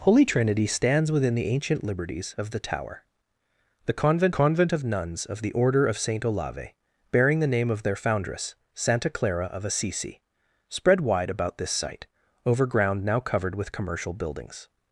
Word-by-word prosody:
Holy 245 +9 +8
Trinity 110 - +2
stands 145 +9 +2
within 135 -6 +2
the 120 - -1
ancient 140 +4 -1
liberties 90 -3 -6
of 105 0 -6
The 110 0 -5
Tower. - - -7 0.8
The - - 0
convent 170 +5 +3
convent 170 +2 +3
of 160 -5 0
nuns 90 -7 -3
of 100 +2 -9
the 105 - -3
Order 130 +3 +4
of 110 -1 -1
Saint 115 0 -2
Olave, 110 -4 -4 0.3
bearing 135 +6 +5
the 155 - +2
name 120 -2 +1
of 110 -1 -3
their 100 -2 -1
foundress, 105 -4 -3 0.2
Santa 120 +7 +1
Clara 90 - -2
of 95 +2 -9
Assisi, 100 - -3 0.5
spread 185 +1 +5
wide 90 - 0
about - - -4
this - - -4
site, - - -3 0.4
over 125 +2 +3
ground 100 -5 +1
now 105 +4 +1
covered 95 -6 -2
with 100 0 -6
commercial 90 -5 -5
buildings. - - -9
115 Hz, 175 wpm, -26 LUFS, 100-140 Hz, 0.8 s, Holy